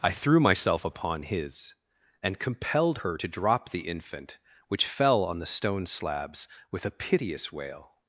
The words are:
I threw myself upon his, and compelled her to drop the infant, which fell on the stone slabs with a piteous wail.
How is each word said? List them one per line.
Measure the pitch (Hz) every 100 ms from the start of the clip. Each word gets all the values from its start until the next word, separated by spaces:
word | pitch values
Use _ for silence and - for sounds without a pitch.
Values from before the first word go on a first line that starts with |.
I | 87
threw | - 143 165
myself | 123 90 - 85
upon | 85 - 85 80
his, | 76 95 73 - - - _ _ _ _
and | 98 95
compelled | - 120 - 147 170 147
her | 95 80
to | 90
drop | 87 101 123 -
the | 90 82
infant, | 85 - 73 69 - _ _ _
which | 101 -
fell | - 139 117
on | 90 85
the | 85
stone | - 107 98 92
slabs | - 82 73 73 - - - _
with | 92
a | 104
piteous | _ - 185 90 73 -
wail. | 76 69 71 - _